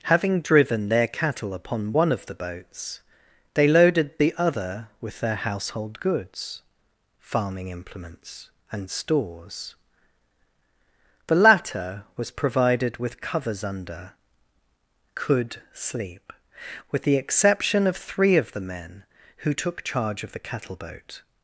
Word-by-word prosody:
Having 180 +2 +3
driven 130 -10 +4
their 115 +1 +4
cattle 120 -11 -3
upon 105 +4 -5
one 165 +4 +4
of - - -2
the - - -11
boats 90 0 -9 0.5
they 145 0 +6
loaded 165 -1 +5
the 150 +2 +3
other 110 - -2
with 110 -1 -10
their 110 -2 -1
household 105 +2 -5
goods, 100 - -4 0.6
farming 95 -3 -4
implements, 90 -1 -14 0.2
and 100 -3 -8
stores. 85 - -4 1.5
The 160 - +2
latter 130 - +5
was 120 -1 -5
provided 125 -2 +1
with 120 0 -6
covers 115 - -4
under 95 -3 -8 1.0
could 120 -5 -1
sleep, 100 -8 -7 0.6
with - - -2
the 140 - +4
exception 200 - +4
of 185 0 0
three 195 -1 +3
of 145 -9 +2
the 100 - -7
men 90 +1 -11 0.3
who 150 - -1
took 175 +4 -4
charge 110 -6 -3
of - - -11
the - - -10
cattle - - -9
boat. - - -14
115 Hz, 125 wpm, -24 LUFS, 100-155 Hz, 1.5 s, they